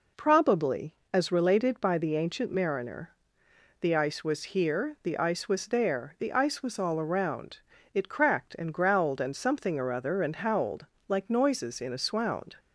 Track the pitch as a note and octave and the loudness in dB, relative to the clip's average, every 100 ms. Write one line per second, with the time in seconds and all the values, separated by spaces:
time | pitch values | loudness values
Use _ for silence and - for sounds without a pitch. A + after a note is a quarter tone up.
0 | _ - D4+ D#4 D4 F3+ D3 G2+ D#3 _ | _ -4 4 6 6 4 2 -2 -6 _
1 | _ F#3+ E3+ F3 F3 G#3 B3+ B3+ F#3+ E3+ | _ 0 2 2 4 4 2 0 0 0
2 | D#3+ D3+ E3 - B3 F#3+ F3 C#3 A#2+ D2+ | 0 0 -2 -2 -4 -2 -2 -2 -6 -10
3 | E3 _ _ _ _ _ _ _ F3 D#3+ | -14 _ _ _ _ _ _ _ 0 2
4 | D3+ - D#3 D3+ - F#3+ D#3+ D#3 D4 D4+ | 2 -2 -4 -4 -2 0 0 0 -4 -6
5 | F3 - E3+ F3 - F#3+ - A#3+ G#3+ C3 | -6 -2 -2 -2 -2 -2 0 0 0 -2
6 | C3 - A3+ - C#4+ - B3+ - F3+ D#3+ | -6 -8 -2 0 0 -2 -8 -4 -2 -2
7 | D#3 F#3 F#3 A#2 - - _ - _ G3 | -2 -2 -2 -4 -10 -20 _ -20 _ -4
8 | - - D4 F3 _ - E3 D3+ F3+ G3+ | -4 2 2 2 _ -8 -6 0 2 4
9 | D#3 C#3 C3 C#3 - C#4+ G3 D3+ B2+ B2 | 2 0 -4 -2 -2 0 -2 -2 -2 -2
10 | C3 G3 D3+ D#3+ G#3+ G#3 A2+ D2+ - _ | -2 0 -2 -2 -2 0 0 -4 -12 _
11 | - G3 - A#3 C#4 C4 A#2+ - B2+ B2+ | -4 -4 0 2 2 0 -6 -6 -6 -4
12 | - G#3+ A3+ G2 - - _ | -2 -2 -2 -4 -8 -20 _